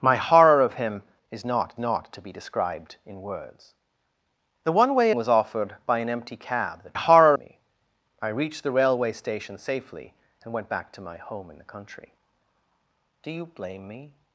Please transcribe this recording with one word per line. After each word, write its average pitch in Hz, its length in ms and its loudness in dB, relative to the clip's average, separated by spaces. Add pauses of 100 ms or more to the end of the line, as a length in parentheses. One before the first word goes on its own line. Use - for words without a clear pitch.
My 131 140 4
horror 156 460 6
of 120 120 2
him 107 300 -6 (260)
is 113 160 -12
not 123 340 -4
not 117 340 -4
to 98 100 -18
be 95 100 -14
described 87 760 -8
in 98 160 -16
words. 92 520 -14 (920)
The 160 60 2
one 240 220 4
way 233 220 4
was 113 120 -2
offered 107 480 2 (100)
by 117 120 2
an 117 120 -4
empty 120 280 -8
cab 95 460 -6
that - 120 -18
horror 160 460 6
me. - 220 -14 (640)
I 110 60 -4
reached 113 360 -6
the 143 80 -2
railway 127 400 2
station 104 460 -8
safely, 123 560 -10 (320)
and 113 80 -10
went 110 160 -6
back 90 220 -6
to 101 100 -18
my 85 160 -12
home 95 320 -14
in 73 80 -20
the - 60 -20
country. - 500 -18 (1080)
Do 151 100 -10
you 165 140 -10
blame 95 400 -14
me? 131 260 -18 (220)